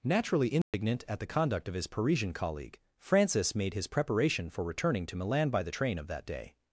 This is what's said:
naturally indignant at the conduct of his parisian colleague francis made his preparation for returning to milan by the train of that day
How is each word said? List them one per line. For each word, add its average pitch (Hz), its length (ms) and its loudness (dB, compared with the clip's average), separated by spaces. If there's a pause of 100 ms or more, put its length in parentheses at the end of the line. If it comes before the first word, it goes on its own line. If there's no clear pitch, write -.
naturally 147 480 2
indignant 117 560 0
at 107 120 -4
the 107 80 -6
conduct 131 400 0
of 90 80 -4
his 90 100 -2
parisian 113 480 0
colleague 76 460 -6 (180)
francis 196 560 4
made 98 220 0
his 98 120 -2
preparation 110 640 0
for - 140 -4
returning 90 420 0
to 85 100 -10
milan 127 360 0
by 107 100 2
the 87 100 -4
train 104 300 -2
of 76 80 -8
that 76 180 -8
day 65 300 -10 (180)